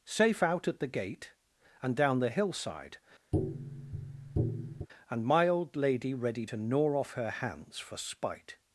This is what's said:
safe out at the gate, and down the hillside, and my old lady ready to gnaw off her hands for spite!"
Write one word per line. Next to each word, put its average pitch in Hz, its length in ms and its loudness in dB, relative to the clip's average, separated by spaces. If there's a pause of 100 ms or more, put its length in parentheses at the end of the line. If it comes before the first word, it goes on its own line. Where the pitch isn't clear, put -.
safe 220 380 4
out 170 240 2
at 165 120 -2
the 147 80 -2
gate, 113 460 -6 (480)
and 131 140 0
down 135 240 4
the 123 100 4
hillside, 110 680 -4 (2250)
and 117 160 -2
my 165 220 6
old 175 280 0
lady 135 380 2
ready 120 320 -2
to 113 140 -6
gnaw 139 420 2
off - 160 -4
her 113 160 -2
hands - 480 -6
for - 180 -12
spite!" - 600 -8 (180)